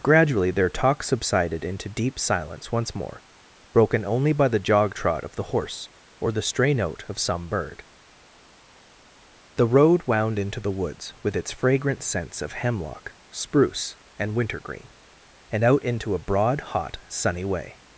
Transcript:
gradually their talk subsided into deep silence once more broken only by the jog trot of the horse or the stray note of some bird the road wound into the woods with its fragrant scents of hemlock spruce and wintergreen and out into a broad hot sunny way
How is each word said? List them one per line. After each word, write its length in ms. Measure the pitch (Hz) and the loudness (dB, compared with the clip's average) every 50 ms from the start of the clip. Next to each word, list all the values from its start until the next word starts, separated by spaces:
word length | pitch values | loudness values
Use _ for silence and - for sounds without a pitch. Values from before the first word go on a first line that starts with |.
| - | 4
gradually 460 | 135 151 160 165 151 131 104 90 92 | 6 6 6 6 4 4 2 2 2
their 180 | 87 98 92 87 | 2 2 2 2
talk 340 | - - - 131 143 - - | 2 2 2 2 2 0 -2
subsided 600 | - 131 113 - - - 95 87 85 82 82 - | -2 -2 -2 0 0 0 0 2 0 -2 -4 -6
into 240 | 85 95 98 - | -6 -6 -8 -10
deep 300 | 98 101 - 110 131 - | -8 -6 -4 -4 -4 -4
silence 540 | - - - 104 90 78 76 87 - - - | -4 -2 -2 -2 -2 -2 -8 -12 -14 -8 -4
once 240 | - 117 113 - - | -4 -4 -4 -4 -6
more 280 | 101 73 50 - - - - - - - - - - - - | -8 -8 -8 -10 -16 -20 -20 -20 -20 -20 -20 -20 -20 -20 2
broken 320 | - 117 110 - - 113 101 | 4 4 6 6 4 -2 0
only 300 | 98 110 127 139 151 151 | 0 0 2 2 2 4
by 140 | 143 143 | 4 2
the 120 | 127 113 104 | 4 2 0
jog 360 | 90 - 107 104 104 101 - | 2 4 4 4 4 2 -2
trot 280 | - - 90 82 69 - | -2 0 0 0 0 -4
of 120 | - - | -8 -8
the 160 | - 98 - | -8 -6 -2
horse 380 | - 113 80 - - - - - - - - - - - | -2 -2 -2 -4 -10 -14 -14 -16 -18 -20 -20 -20 -10 -4
or 120 | - 117 | -4 -2
the 100 | 110 110 | -2 -2
stray 320 | - - - - 123 143 147 | -4 -2 0 2 2 2 2
note 320 | 120 98 80 71 - - | 0 0 -2 -4 -8 -10
of 120 | - 98 - | -10 -6 -4
some 280 | - - 90 85 87 | -2 -2 -2 -4 -4
bird 360 | 85 107 98 76 - - - - - - - - - - - - - - - - - - - _ _ - - - - - - - - - - - - - - - - _ | -4 -4 -4 -4 -6 -10 -16 -20 -20 -20 -20 -20 -20 -20 -20 -20 -20 -20 -20 -20 -20 -20 -20 _ _ -20 -20 -20 -20 -20 -20 -20 -20 -20 -20 -20 -20 -20 -20 -20 -10 _
the 100 | - 120 | 0 2
road 340 | 113 120 135 147 160 175 175 - | 6 6 6 8 8 6 4 2
wound 320 | - 113 107 110 110 113 101 | 0 0 2 2 0 0 -2
into 200 | 98 101 - 113 | -4 -4 -6 -4
the 120 | 101 104 | -4 -4
woods 420 | 95 95 90 78 - - - - - - | -2 -2 -4 -4 -6 -10 -14 -16 -16 -4
with 140 | - 101 92 | -4 -2 -2
its 160 | 92 - - | -2 -6 -6
fragrant 500 | - - - 127 135 135 143 139 131 - | -6 0 2 2 2 2 0 -2 -4 -4
scents 400 | - - - 95 80 - - - | -6 -4 -4 -4 -4 -6 -8 -10
of 120 | - 78 - | -10 -8 -6
hemlock 600 | - - 120 120 101 80 73 60 - - - - - - - | -4 -4 -2 -2 -2 -6 -8 -10 -12 -16 -18 -18 -18 -20 -16
spruce 680 | - - - - - 147 131 - - - - - - - - - - | -12 -12 -10 0 4 4 4 4 2 -6 -10 -10 -12 -18 -20 -20 -8
and 180 | - 104 107 107 | -6 -4 -2 -2
wintergreen 520 | 120 120 104 - 78 - - - - - - - - - - - - - - - - - - | -2 -2 -4 -6 -10 -10 -12 -14 -12 -14 -20 -20 -20 -20 -20 -20 -20 -20 -20 -20 -20 -10 -6
and 120 | - 107 117 | -2 2 4
out 180 | 120 135 - | 4 4 4
into 320 | - 123 120 110 - 110 98 | 2 -2 -4 -4 -2 -2 -4
a 40 | 85 | -4
broad 420 | 80 - 98 98 104 120 135 143 | 0 0 2 2 2 2 0 -2
hot 380 | - - - 92 80 - - - - - | -4 -4 -4 -4 -4 -4 -10 -14 -16 -12
sunny 360 | - - - 104 87 90 92 | -10 -2 -2 -2 -2 -2 -2
way 360 | 98 95 85 67 50 - - - - - | -2 -2 -4 -4 -10 -16 -20 -20 -20 -20